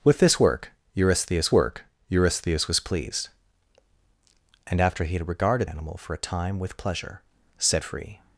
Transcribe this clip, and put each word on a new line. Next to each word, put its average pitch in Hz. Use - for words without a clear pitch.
With 147
this -
work 78
Eurystheus 90
work 78
Eurystheus 87
was 85
pleased, -
and 90
after 90
he 87
had 82
regarded 98
animal 80
for -
a 80
time 92
with 92
pleasure, -
set -
free. -